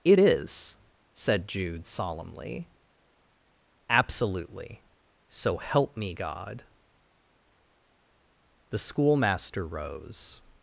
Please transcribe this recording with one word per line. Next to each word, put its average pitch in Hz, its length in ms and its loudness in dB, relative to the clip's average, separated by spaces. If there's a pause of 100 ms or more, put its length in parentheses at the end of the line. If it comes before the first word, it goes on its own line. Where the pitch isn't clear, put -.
"It 185 160 8
is," - 600 2 (340)
said 101 380 0
Jude 85 360 -6
solemnly. 90 840 -4 (1200)
"Absolutely. 104 960 0 (420)
So 90 300 0
help - 400 0
me 101 160 -6
God!" 90 500 -10 (2000)
The 107 100 -2
schoolmaster 117 880 2
rose. 76 720 -8 (240)